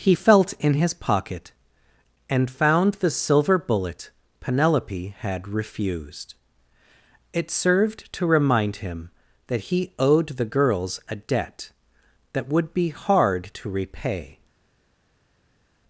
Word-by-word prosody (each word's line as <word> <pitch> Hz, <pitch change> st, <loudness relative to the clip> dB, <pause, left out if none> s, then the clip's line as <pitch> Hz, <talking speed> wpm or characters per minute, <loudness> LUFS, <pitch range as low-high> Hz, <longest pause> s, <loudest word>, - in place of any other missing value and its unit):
He 190 Hz, -3 st, +5 dB
felt 200 Hz, 0 st, +6 dB
in 150 Hz, -6 st, +1 dB
his 165 Hz, +4 st, +1 dB
pocket 95 Hz, -3 st, -3 dB, 0.8 s
and 130 Hz, -1 st, +1 dB
found 160 Hz, +9 st, +3 dB
the 185 Hz, -4 st, 0 dB
silver 150 Hz, +7 st, +3 dB
bullet 95 Hz, -, -4 dB, 0.3 s
Penelope 125 Hz, -, 0 dB
had 95 Hz, -5 st, -6 dB
refused. 100 Hz, -7 st, -6 dB, 1.0 s
It 170 Hz, 0 st, -3 dB
served 200 Hz, +5 st, +1 dB
to 180 Hz, -, -4 dB
remind 130 Hz, -11 st, +3 dB
him 85 Hz, -5 st, -9 dB, 0.4 s
that 120 Hz, -3 st, -2 dB
he 180 Hz, -, -3 dB
owed 150 Hz, +2 st, +3 dB
the 125 Hz, -, -1 dB
girls 110 Hz, -7 st, 0 dB
a 110 Hz, -, -6 dB
debt 105 Hz, -, -5 dB, 0.6 s
that -, -, -3 dB
would 160 Hz, +3 st, -1 dB
be 175 Hz, -2 st, 0 dB
hard 100 Hz, -, +1 dB
to 105 Hz, -, -9 dB
repay. 95 Hz, -1 st, -6 dB
135 Hz, 115 wpm, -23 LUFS, 100-170 Hz, 1.0 s, felt